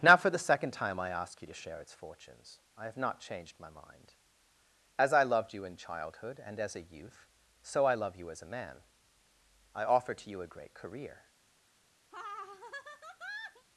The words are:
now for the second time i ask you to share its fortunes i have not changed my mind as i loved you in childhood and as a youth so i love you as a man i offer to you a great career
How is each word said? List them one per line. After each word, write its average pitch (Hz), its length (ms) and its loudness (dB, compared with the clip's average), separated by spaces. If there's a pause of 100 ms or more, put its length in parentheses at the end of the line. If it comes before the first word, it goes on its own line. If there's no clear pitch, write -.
now 175 140 12
for 180 140 4
the 160 80 -2
second 143 320 2
time 98 280 -2
i 92 100 -2
ask 87 340 -6
you 82 40 -14
to 80 60 -14
share 80 260 -12
its 73 140 -16
fortunes 67 640 -18 (160)
i 110 100 -12
have 113 120 -10
not 127 220 -2
changed 87 400 -12
my 82 100 -14
mind - 460 -20 (800)
as 139 160 4
i 147 80 8
loved 120 320 2
you 98 100 -8
in 90 120 -10
childhood 87 680 -10
and 104 160 -10
as 104 160 -4
a 92 60 -10
youth 82 460 -20 (340)
so 143 240 0
i 131 80 6
love 101 220 -2
you 87 160 -12
as 80 100 -12
a 78 80 -16
man 95 280 -10 (1000)
i 107 80 -2
offer 117 320 4
to - 140 -16
you 95 120 -8
a 87 60 -8
great 80 280 -18
career 101 520 -14 (2500)